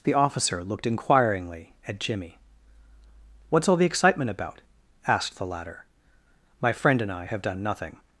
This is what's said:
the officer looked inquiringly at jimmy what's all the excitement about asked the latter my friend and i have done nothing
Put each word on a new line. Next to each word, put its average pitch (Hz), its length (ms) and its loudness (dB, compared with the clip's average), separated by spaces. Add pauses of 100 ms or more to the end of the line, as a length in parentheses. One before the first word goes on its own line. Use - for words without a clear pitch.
the - 120 2
officer 135 480 0
looked 104 240 -6
inquiringly 104 880 0 (120)
at 104 120 -8
jimmy 98 400 -8 (1120)
what's 160 180 2
all 190 60 6
the 175 100 4
excitement 160 460 2
about 90 320 -10 (420)
asked - 300 0
the 98 100 -8
latter 85 400 -10 (760)
my 120 140 0
friend 131 300 2
and 101 80 -4
i 90 140 -8
have 101 180 -8
done 95 180 -4
nothing 98 380 -8 (200)